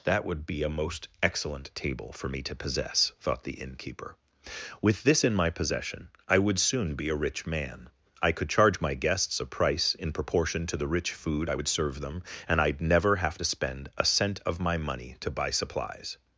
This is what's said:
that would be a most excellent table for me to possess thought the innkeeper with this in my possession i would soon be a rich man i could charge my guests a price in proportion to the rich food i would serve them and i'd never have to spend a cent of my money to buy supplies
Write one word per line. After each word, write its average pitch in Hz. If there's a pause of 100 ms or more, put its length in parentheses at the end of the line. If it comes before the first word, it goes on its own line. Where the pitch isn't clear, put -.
that 98
would 80
be 76
a 76
most 76 (120)
excellent 73
table 60
for -
me 67
to 69
possess -
thought -
the 69
innkeeper - (640)
with 104
this 151
in 120
my 85
possession - (200)
i 95
would 101
soon 92
be 73
a 73
rich -
man 76 (280)
i 85
could 78
charge 107
my 71
guests 78
a -
price -
in 85
proportion 82
to 82
the 71
rich 85
food 78
i 69
would 76
serve 71
them 76 (220)
and 82
i'd 76
never 87
have 87
to 80
spend 67
a -
cent 101
of 85
my 85
money 65
to -
buy 69
supplies - (200)